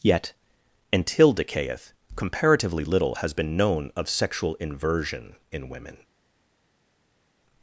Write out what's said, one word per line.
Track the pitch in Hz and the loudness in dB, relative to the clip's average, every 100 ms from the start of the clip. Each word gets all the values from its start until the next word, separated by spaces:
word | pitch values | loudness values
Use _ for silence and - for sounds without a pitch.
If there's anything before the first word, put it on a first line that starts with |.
Yet, | 104 87 - - _ _ _ _ _ | 4 2 0 -16 _ _ _ _ _
until | 95 82 - 156 | 0 0 6 6
decayeth, | 101 76 76 67 64 - _ _ | 6 -4 -4 -4 -8 -12 _ _
comparatively | - 92 - 156 156 98 82 | -6 -6 0 4 4 2 -2
little | 76 92 71 58 | 0 2 2 -2
has | 80 | -4
been | 76 78 | -4 -2
known | 85 104 80 69 - | 2 2 0 -4 -6
of | 87 | -4
sexual | - 101 - 85 | -2 -2 -2 -4
inversion | 80 82 71 78 82 73 64 53 - _ | -4 -8 -4 -2 -2 -4 -8 -14 -20 _
in | 76 65 | -12 -10
women. | 62 60 - _ _ _ _ _ _ _ _ _ _ _ _ _ _ _ _ | -14 -14 -20 _ _ _ _ _ _ _ _ _ _ _ _ _ _ _ _